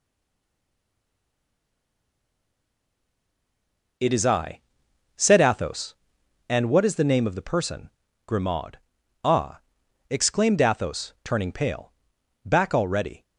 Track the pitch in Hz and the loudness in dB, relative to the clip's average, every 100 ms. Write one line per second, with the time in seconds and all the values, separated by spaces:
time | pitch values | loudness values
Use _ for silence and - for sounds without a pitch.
0 | _ _ _ _ _ _ _ _ _ _ | _ _ _ _ _ _ _ _ _ _
1 | _ _ _ _ _ _ _ _ _ _ | _ _ _ _ _ _ _ _ _ _
2 | _ _ _ _ _ _ _ _ _ _ | _ _ _ _ _ _ _ _ _ _
3 | _ _ _ _ _ _ _ _ _ _ | _ _ _ _ _ _ _ _ _ _
4 | 123 120 120 98 80 - _ _ _ _ | 0 2 2 0 -2 -14 _ _ _ _
5 | _ - - 202 139 107 80 - - _ | _ -6 4 6 6 2 -6 -8 -12 _
6 | _ _ _ _ - 123 117 151 208 - | _ _ _ _ -4 -2 2 2 2 0
7 | 143 127 113 92 - 175 - 65 - _ | 2 2 0 -4 -4 -4 -4 -10 -14 _
8 | _ _ - 107 92 85 - - _ _ | _ _ -4 -2 -2 -4 -8 -18 _ _
9 | _ _ 135 160 69 - _ _ _ _ | _ _ 0 0 0 -16 _ _ _ _
10 | _ 135 - - 226 185 120 110 87 - | _ -4 -2 0 0 4 2 2 -4 -6
11 | - _ - 117 92 - 143 67 - _ | -12 _ -4 -4 -4 -4 -6 -6 -14 _
12 | _ _ _ _ 98 165 190 131 95 101 | _ _ _ _ 0 0 2 0 0 -2
13 | 85 - _ | -4 -10 _